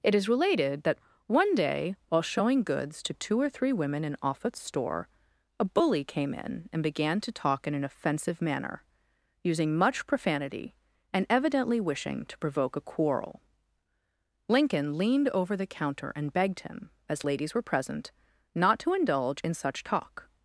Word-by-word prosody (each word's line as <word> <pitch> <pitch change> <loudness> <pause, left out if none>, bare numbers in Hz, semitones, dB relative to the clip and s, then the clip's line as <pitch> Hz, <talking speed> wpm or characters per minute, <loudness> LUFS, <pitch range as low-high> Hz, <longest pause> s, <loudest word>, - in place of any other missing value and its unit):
It 210 - +5
is 205 +1 +3
related 240 - +3
that - - +2 0.3
"One 390 +1 +5
day 190 - +1
while 165 0 +4
showing 245 +9 +3
goods 150 -6 -3
to - - -2
two 215 +3 -1
or 290 +2 +3
three 260 -1 0
women 150 - -1
in 145 -3 -4
Offutt's 140 - -2
store, - - -4 0.5
a 225 - +3
bully 190 - +3
came 140 0 -3
in - - -9
and 160 - -1
began 155 +4 0
to 235 - -5
talk 140 -9 -1
in 145 - -1
an 140 - -2
offensive 155 +4 -2
manner, 155 -4 -3 0.6
using 160 -2 +1
much 195 +9 +3
profanity 145 - -1 0.4
and 190 +1 +1
evidently 250 -1 +3
wishing 140 - -3
to - - -13
provoke 140 -4 -1
a 145 - -5
quarrel. 150 -4 -1 1.1
Lincoln 215 - +3
leaned 255 - +4
over 190 0 0
the 195 0 -3
counter 145 -6 -5
and 150 -1 -4
begged 185 +2 +1
him, 225 -2 -13 0.2
as 150 -1 -3
ladies 145 +2 -1
were 235 - +1
present, - - -3 0.4
not - - +5
to 345 - +1
indulge 140 - +1
in 165 +1 -1
such 135 -4 -4
talk. - - -4
165 Hz, 165 wpm, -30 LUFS, 145-235 Hz, 1.1 s, It